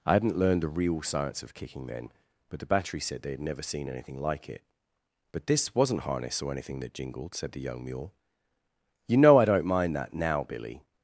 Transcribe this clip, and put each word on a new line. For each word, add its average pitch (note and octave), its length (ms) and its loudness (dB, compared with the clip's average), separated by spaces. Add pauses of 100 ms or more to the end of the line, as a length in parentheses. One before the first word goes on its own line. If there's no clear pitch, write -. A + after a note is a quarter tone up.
I D#2 80 4
hadn't G2+ 240 2
learned F#2 260 4
the D#2+ 40 -2
real E2 340 0
science C#2+ 420 -4
of A1+ 100 -20
kicking C2 340 -12
then, A#1+ 240 -10 (380)
but D2 100 -10
the - 60 -8
battery F#2 340 0
said C2 220 -8
they C#2 100 -8
had C2 80 -8
never D2 220 -6
seen D2 280 -6
anything C2 300 -10
like D2 300 -4
it." - 140 -14 (680)
"But - 160 -8
this D3+ 280 0
wasn't B2 260 2
harness C2 400 -6
or C#2+ 100 -4
anything C2+ 280 -8
that B1 140 -10
jingled," C2 420 -10
said - 160 -8
the C2+ 100 -10
young B1 220 -8
mule. B1+ 300 -10 (920)
"You A#2 100 4
know D3 200 12
I A#2 80 8
don't F#2+ 200 4
mind F2+ 300 2
that C#2 180 -6
now, D#2+ 300 0
Billy. A#1 420 -10 (200)